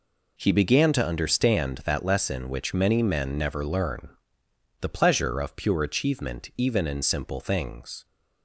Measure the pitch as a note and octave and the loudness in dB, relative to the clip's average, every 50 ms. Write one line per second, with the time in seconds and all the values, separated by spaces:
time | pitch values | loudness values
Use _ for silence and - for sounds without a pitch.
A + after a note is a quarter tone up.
0 | _ _ _ _ _ _ _ _ - G2+ F2 G2+ G2 F2+ A#2+ C#3 D#3+ D#3+ C#3+ C3+ | _ _ _ _ _ _ _ _ 0 4 4 4 4 6 6 6 6 6 4 2
1 | F#2+ D#2 E2+ D#2+ D#2+ - - - - A#2 A2+ F2 C#2+ C2 C2 - - - D2+ C#2+ | 0 0 0 -2 0 -2 0 2 2 2 4 2 0 -2 -4 -4 -2 -2 -2 0
2 | - F#2 G2 G2+ - - C#2+ B1+ B1+ C2 C2 C2 - - - F#2 F#2+ G2+ A2+ A#2 | 0 0 0 0 0 -4 -4 -6 -4 -4 -6 -4 -4 -2 0 2 2 4 4 4
3 | A#2 G#2 E2+ D2 C2+ C2+ C#2 D2 D2+ D2 - D2 D2 D2 E2+ F#2+ F2+ D2 A#1+ - | 2 2 0 0 -2 -2 -2 -2 -2 -2 -2 -2 -4 -2 0 0 0 -2 -4 -8
4 | - - - _ _ _ _ _ _ _ _ _ _ _ _ _ - - - - | -10 -16 -20 _ _ _ _ _ _ _ _ _ _ _ _ _ -6 -6 0 2
5 | - F3+ D#2+ - - B1+ A#1 C#2 C#2+ D2 _ - - A2 F#2 D#2+ D2+ C#2+ - - | 4 4 4 2 0 -2 -2 -4 -4 -6 _ -4 0 0 2 2 0 -2 -2 -2
6 | - C#3 C3+ - D2 B1+ A#1+ A#1+ - - _ - B2 C3 A2+ G2+ E2 D2+ C#2+ C#2+ | -2 -2 -2 -2 -4 -6 -6 -8 -12 -12 _ -2 -2 0 0 0 0 0 -2 -2
7 | C#2 - E2+ D2+ C#2+ - - C2 - - G2 F2+ C#2 A#1 A1 A#1 A#1+ - - - | -2 -2 -2 -4 -4 -6 -8 -6 -2 -2 -2 -2 -2 -4 -8 -14 -14 -16 -16 -16
8 | - _ _ _ _ _ _ _ | -18 _ _ _ _ _ _ _